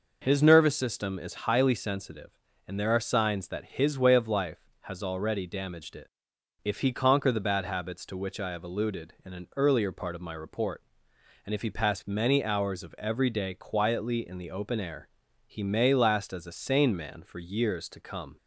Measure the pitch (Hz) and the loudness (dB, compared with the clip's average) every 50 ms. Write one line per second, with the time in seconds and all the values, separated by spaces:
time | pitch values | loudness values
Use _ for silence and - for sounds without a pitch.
0 | _ _ _ _ - 131 143 139 147 156 160 160 156 151 - - 135 120 - - | _ _ _ _ 0 2 4 6 8 10 10 10 8 6 2 0 -4 -4 -4 -4
1 | 107 98 95 90 76 92 - - - - 113 127 135 135 123 - - 107 98 95 | -4 -4 -4 -4 -6 -8 -10 -6 0 2 4 4 4 4 2 0 -2 -4 -4 -4
2 | - - 82 73 73 76 _ _ _ _ _ _ _ - 98 101 104 110 117 113 | -8 -12 -14 -16 -16 -18 _ _ _ _ _ _ _ -8 -4 -2 0 2 2 2
3 | - - - 117 110 107 104 98 92 - 90 76 - - - - 139 151 143 135 | 2 2 2 2 2 2 0 -2 -4 -6 -8 -10 -10 -10 -2 0 0 0 2 4
4 | 127 127 127 123 113 110 107 98 92 82 76 _ _ _ _ _ - - 98 87 | 6 6 6 6 4 2 0 0 0 -2 -8 _ _ _ _ _ -12 -10 -8 -6
5 | 101 92 92 92 101 110 110 104 92 87 101 95 95 92 87 82 80 - - 78 | -4 -4 -2 -2 -2 -2 -2 -2 -4 -4 -6 -6 -6 -6 -8 -10 -12 -14 -16 -16
6 | 73 _ _ _ _ _ _ _ _ _ _ _ _ 104 101 - - 131 123 - | -18 _ _ _ _ _ _ _ _ _ _ _ _ -4 -2 0 0 -2 0 4
7 | 131 131 135 143 - 139 120 110 95 101 98 98 92 98 98 90 85 92 87 - | 4 4 4 6 4 2 0 2 0 0 -2 -2 -2 -2 -4 -4 -4 -6 -10 -10
8 | - - 98 92 95 95 - - 98 92 87 85 87 87 90 101 110 110 98 87 | -10 -10 -6 -6 -6 -6 -4 -6 -6 -6 -6 -8 -8 -6 -2 0 0 0 -2 -6
9 | 80 - - - _ 95 92 90 90 _ - 139 139 143 139 120 104 95 90 - | -10 -12 -20 -18 _ -12 -12 -12 -12 _ -2 2 2 4 4 4 2 0 -2 -4
10 | - 90 85 82 87 85 80 80 78 - - - 113 98 82 - _ _ _ _ | -6 -6 -6 -6 -8 -8 -8 -8 -10 -10 -4 -2 -2 -2 -2 -6 _ _ _ _
11 | _ _ _ _ _ - _ _ _ 101 107 104 - 110 - - 110 104 101 - | _ _ _ _ _ -20 _ _ _ -6 -4 -2 -4 -4 -2 0 0 0 0 -2
12 | - - 101 107 113 127 139 139 - 110 104 101 101 101 95 87 92 82 - - | -4 -4 -2 0 2 2 2 2 2 0 -2 0 0 -2 -4 -6 -8 -14 -12 -8
13 | - 107 113 123 131 127 110 107 95 95 92 _ - - - 104 104 113 120 104 | -6 -4 0 0 0 0 0 -2 -4 -4 -8 _ -10 -4 0 0 2 2 0 -2
14 | 98 120 120 117 - - 92 90 90 78 85 98 104 - 123 110 98 85 78 76 | -2 -2 -2 -4 -4 -6 -8 -10 -8 -8 -6 -8 -4 -4 -4 -4 -4 -6 -8 -12
15 | - _ _ _ _ _ _ _ _ _ - 110 101 98 101 110 123 131 139 131 | -14 _ _ _ _ _ _ _ _ _ -8 -4 -2 0 2 2 4 4 4 4
16 | 120 110 107 104 - - 95 87 82 87 82 - - - 135 143 147 127 101 85 | 4 4 2 2 -2 -6 -10 -10 -10 -12 -14 -12 -4 0 2 2 4 2 2 -2
17 | 78 71 - - - - - 90 85 87 98 110 117 110 92 82 - - - - | -4 -10 -12 -16 -18 -12 -12 -12 -10 -6 -2 0 0 0 -2 -4 -8 -12 -16 -18
18 | - - - 92 78 80 78 - _ | -14 -10 -10 -10 -10 -10 -16 -20 _